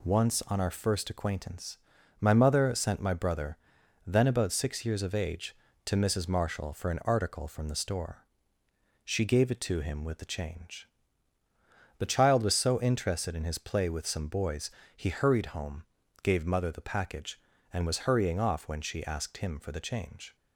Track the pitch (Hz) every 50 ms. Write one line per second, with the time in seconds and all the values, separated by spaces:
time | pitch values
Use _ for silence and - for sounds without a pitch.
0 | - 85 95 110 113 117 - - - - 101 98 92 90 - - - 110 104 98
1 | - - 95 - - 104 98 92 - - 90 - - - - _ _ _ _ _
2 | _ _ _ - 104 107 107 117 127 139 139 139 135 131 - - - 117 101 -
3 | - 98 90 85 - 90 82 78 73 73 - _ _ _ _ _ _ _ _ _
4 | _ 92 90 107 120 135 123 123 110 90 - - - 131 - - - 117 110 98
5 | 98 90 98 107 98 80 82 85 - - - - _ _ _ _ _ - 104 98
6 | 101 95 - 98 85 90 92 90 85 80 - - 76 76 73 - - 90 82 80
7 | - 117 117 113 92 - - - 76 76 - - 78 76 73 - - - 98 92
8 | 82 - - - _ _ _ _ _ _ _ _ _ _ _ _ _ _ _ _
9 | _ - - - 113 101 123 123 131 127 123 - - - 92 80 69 82 73 73
10 | 76 80 80 - - - - - 87 76 82 82 82 - - - - _ _ _
11 | _ _ _ _ _ _ _ _ _ _ _ _ _ _ _ - - _ _ _
12 | - - - - 131 139 139 123 110 101 - - - 127 127 - 120 123 123 -
13 | - 101 87 - - 90 82 82 80 85 82 - _ - - 104 92 87 82 80
14 | - - - 82 78 76 - 98 98 85 76 76 - - - - - - _ -
15 | - 98 - - - 139 131 113 101 - - 78 73 73 71 71 - _ _ _
16 | _ _ _ - - 101 95 87 78 87 90 92 87 85 78 - - - - 104
17 | 92 - - 76 73 - - _ _ _ _ _ _ _ - 90 90 82 82 -
18 | - 131 131 117 101 87 82 95 113 110 82 76 - - 78 78 78 - - 82
19 | - 76 76 76 - - - - - 92 78 71 - - 76 85 - - 127 113
20 | 82 - 78 - - - _ _ _ _ _